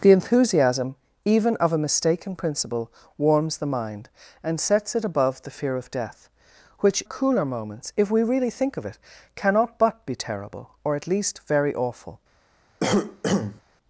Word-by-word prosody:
The 200 - +10
enthusiasm 160 - +4 0.3
even 225 +2 +4
of 170 -1 +2
a 165 - +2
mistaken 165 +5 +1
principle 120 -9 -3 0.3
warms 155 +1 +3
the 150 - -3
mind, 115 -4 -5 0.3
and 160 0 -3
sets 210 +5 +2
it 230 -1 0
above 135 -9 0
the 140 - -11
fear 135 -1 -4
of 125 0 -7
death; 120 -5 -7 0.5
which 200 -1 +3
cooler 265 - 0
moments, 115 -2 -7
if 205 -1 +2
we 225 +1 +3
really 250 +1 +1
think 265 +5 -3
of - - -6
it, - - -11 0.4
cannot 220 +4 +2
but 225 0 +2
be 130 - -4
terrible, 105 -3 -8
or 150 0 0
at 145 - -7
least 200 +3 -1
very 145 -1 +2
awful. 125 -2 -5
160 Hz, 155 wpm, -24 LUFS, 130-210 Hz, 0.5 s, The